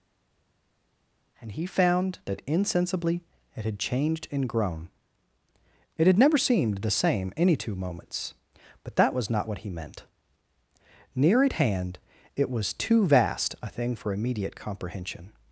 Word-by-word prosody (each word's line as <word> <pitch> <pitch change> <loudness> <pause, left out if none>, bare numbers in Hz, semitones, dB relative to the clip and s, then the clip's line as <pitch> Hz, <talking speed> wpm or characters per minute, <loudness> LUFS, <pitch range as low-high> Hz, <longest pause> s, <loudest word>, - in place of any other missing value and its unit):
And 115 - -11
he 160 - -5
found 185 0 +2
that 100 - -5
insensibly 175 0 0 0.3
it 110 - -8
had 105 -2 -4
changed 155 +8 -1
and 135 -3 -1
grown. 90 -8 -2 1.1
It 160 - +3
had 185 +2 +6
never 295 +4 +7
seemed 215 - +2
the 110 +1 -2
same 95 -2 +1
any 170 0 +5
two 110 -6 -5
moments, 90 -2 -6 0.5
but - - -13
that - - +5
was 120 -4 -3
not 110 -1 -1
what 105 -2 -5
he 105 - -9
meant. 80 -4 -10 1.1
Near 175 - +5
at 275 - +3
hand 95 - -1 0.4
it 140 -1 +1
was 115 -5 -2
too 230 -2 +3
vast 135 - +3
a - - -7
thing 120 0 -3
for 105 -2 -4
immediate 105 -1 -3
comprehension. 95 -1 -8
120 Hz, 145 wpm, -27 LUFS, -, 1.1 s, never